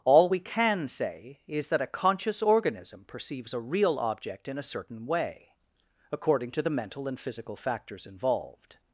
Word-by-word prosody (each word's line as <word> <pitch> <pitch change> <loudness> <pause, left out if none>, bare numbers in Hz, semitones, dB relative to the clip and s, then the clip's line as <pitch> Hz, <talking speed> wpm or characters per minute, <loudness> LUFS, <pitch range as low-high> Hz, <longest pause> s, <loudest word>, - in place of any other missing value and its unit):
All 155 +7 +9
we 185 0 +1
can 205 -6 +1
say 135 +2 0
is 150 -1 +2
that - - +2
a - - -1
conscious 195 +3 +1
organism 220 +1 +2
perceives 125 -6 -1
a 125 - -3
real 155 - +1
object 110 -2 -5
in 135 +1 -6
a 145 - +1
certain 115 -1 -3
way, 170 +4 -3 0.5
according 125 -5 0
to 155 - 0
the 165 - -1
mental 135 0 -5
and 130 -2 -5
physical 115 -3 -5
factors - - -5
involved. 95 -1 -4
140 Hz, 170 wpm, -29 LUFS, 120-180 Hz, 0.5 s, All